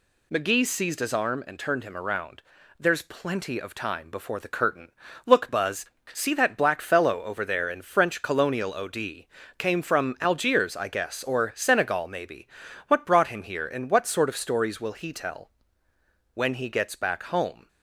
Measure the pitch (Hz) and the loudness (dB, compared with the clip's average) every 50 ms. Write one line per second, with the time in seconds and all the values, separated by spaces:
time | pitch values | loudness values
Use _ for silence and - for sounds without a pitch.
0 | _ _ _ _ _ _ - 156 151 - 226 247 147 - - - 190 175 156 - | _ _ _ _ _ _ -4 -2 2 4 4 4 4 2 0 -2 -2 -2 0 -2
1 | 123 113 120 110 107 113 123 139 - - 95 90 - 151 143 131 110 107 90 90 | -2 0 0 0 0 0 -2 -4 -6 -10 -12 -6 -2 -2 -2 -2 -2 -8 -10 -6
2 | 90 101 101 92 82 - - - _ _ _ _ - _ _ _ 151 170 165 156 | -4 -2 -2 -2 -4 -8 -16 -20 _ _ _ _ -20 _ _ _ 2 2 2 2
3 | - _ - - - 175 180 196 175 - 127 107 98 101 - - - 110 92 82 | -2 _ -18 -10 -6 -4 -4 -4 -4 -4 -6 -6 -6 -8 -10 -6 -4 -4 -4 -4
4 | 80 80 85 95 - - 110 101 - - - - 123 107 - 87 85 - _ _ | -6 -10 -12 -10 -8 -6 -8 -8 -6 -8 -2 0 0 0 0 -2 -20 -20 _ _
5 | - - - - _ 233 254 247 - - - 107 98 95 101 - - - _ _ | -20 -20 -20 -14 _ 6 6 6 6 0 0 2 2 2 0 -4 -10 -14 _ _
6 | _ - - - - 269 302 285 262 226 127 117 143 147 151 - - - 175 170 | _ -14 -8 -4 -2 -2 2 2 2 2 4 2 2 2 2 0 2 4 6 6
7 | 165 135 95 87 80 104 104 107 104 95 98 87 87 87 87 92 92 - - 202 | 6 6 2 0 -4 -8 -4 -4 -2 0 0 0 0 -2 -6 -10 -12 0 4 4
8 | 180 175 - - - - 143 135 143 143 135 117 101 95 - 87 98 95 - 113 | 4 4 2 -6 -2 0 4 4 4 4 2 0 -2 -4 -4 -6 -8 -6 -6 -6
9 | 110 95 80 85 - _ - - - - _ _ - 180 180 175 160 - 165 147 | -6 -8 -8 -14 -20 _ -20 -20 -20 -20 _ _ -2 0 0 0 0 2 2 2
10 | 135 131 123 _ 165 175 180 147 - 254 269 170 98 85 - - 98 101 - 101 | 2 0 -4 _ 0 0 0 2 0 2 2 2 0 0 -4 -8 -8 -4 -2 -4
11 | 87 - - - - 131 131 120 113 110 - - - - 254 226 151 - 98 90 | -4 -4 -6 -8 -4 -2 0 0 0 0 -2 -2 2 4 4 4 4 0 -2 -2
12 | 82 87 98 90 87 - 73 69 - _ - - - - - - - _ 285 285 | -2 -6 -8 -12 -10 -12 -14 -18 -18 _ -20 -20 -18 -18 -18 -20 0 _ 2 2
13 | 285 - 180 175 165 - 123 107 92 101 95 82 80 - - 127 127 131 185 240 | 4 4 6 6 6 4 -4 -10 -8 -6 -6 -6 -6 -4 -6 -8 -2 2 2 2
14 | - - - 175 156 135 - - - - 123 117 113 110 101 - 117 110 104 - | 2 2 2 2 2 2 2 -6 -4 0 0 2 2 0 -2 -4 -6 -8 -6 -8
15 | - 165 151 - - 90 - - - _ _ _ _ _ _ _ _ _ _ _ | -12 -12 -10 -8 -8 -8 -8 -10 -18 _ _ _ _ _ _ _ _ _ _ _
16 | _ _ _ _ _ _ _ 117 123 131 127 123 131 117 - 113 104 - - _ | _ _ _ _ _ _ _ -2 -2 0 0 -2 -6 -2 0 0 0 0 -4 _
17 | 101 92 87 - - - 170 180 147 90 65 58 - _ _ _ | -2 -2 -2 -2 -4 -2 0 0 0 0 -4 -10 -20 _ _ _